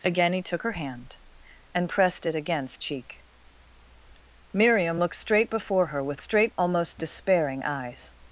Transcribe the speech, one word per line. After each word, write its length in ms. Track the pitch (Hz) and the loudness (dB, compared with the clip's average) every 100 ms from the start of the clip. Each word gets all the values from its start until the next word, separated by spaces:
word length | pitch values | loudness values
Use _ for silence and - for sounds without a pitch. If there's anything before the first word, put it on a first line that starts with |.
Again 300 | 185 175 175 | 0 2 2
he 80 | 185 | 0
took 220 | 180 170 | -4 -4
her 80 | 233 | -4
hand, 460 | 190 143 123 123 - - - - - - | -6 -8 -10 -14 -20 -20 -20 -20 -20 -6
and 120 | 180 180 | -4 -2
pressed 380 | - 185 - | 2 2 2
it 80 | 170 | 0
against 480 | 156 151 160 131 | -2 -2 -2 -2
cheek 480 | - - 139 - - - - - - - - - - - - - - - | -8 -6 -8 -10 -20 -20 -20 -20 -20 -20 -20 -20 -20 -20 -20 -20 -20 -6
Miriam 480 | 190 233 226 170 170 | 4 4 6 2 2
looked 180 | 175 - | 0 -2
straight 340 | - 214 226 | 2 2 2
before 380 | 220 - 190 165 | -2 0 2 2
her 140 | 143 | 0
with 200 | 139 143 | -4 -4
straight, 340 | - 214 226 - | 0 2 2 2
almost 420 | 180 175 165 - | 0 2 0 -2
despairing 640 | 160 - - 180 147 135 | -4 -4 2 2 2 -2
eyes. 480 | 151 143 123 120 - - - | -4 -6 -6 -8 -8 -10 -20